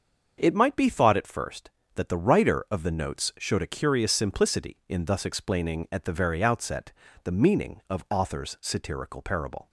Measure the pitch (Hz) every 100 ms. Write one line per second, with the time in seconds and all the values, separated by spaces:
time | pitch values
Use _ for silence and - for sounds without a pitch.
0 | _ _ _ - 170 185 262 - 269 -
1 | 117 101 - - 62 - - _ _ -
2 | 90 87 92 180 170 71 - 92 85 80
3 | 73 - - - - 101 82 - 151 131
4 | 107 - 101 - 220 - - - _ 92
5 | 82 98 90 - - 92 82 80 80 92
6 | - 82 90 82 113 117 - 67 - _
7 | - - - 90 160 196 - - _ 95
8 | - 98 95 73 69 - - - - 69
9 | 65 - - 90 69 - -